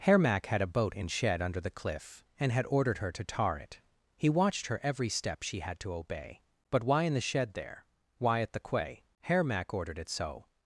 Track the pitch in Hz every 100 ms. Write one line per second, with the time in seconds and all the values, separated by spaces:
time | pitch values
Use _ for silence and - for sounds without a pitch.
0 | - 196 147 98 - 104 95 120 107 95
1 | 90 - 113 87 90 90 90 - - 78
2 | - - _ _ 139 120 - 139 127 101
3 | 95 - 101 - 101 76 - - _ _
4 | _ _ 151 156 196 - - 117 139 135
5 | 117 - 104 80 - 101 87 87 98 85
6 | 80 80 58 - _ _ _ 131 117 147
7 | 170 139 - 139 120 95 - - _ _
8 | _ _ 120 117 113 107 - 123 101 123
9 | _ _ - 180 151 98 90 101 85 78
10 | 82 - 80 64 - _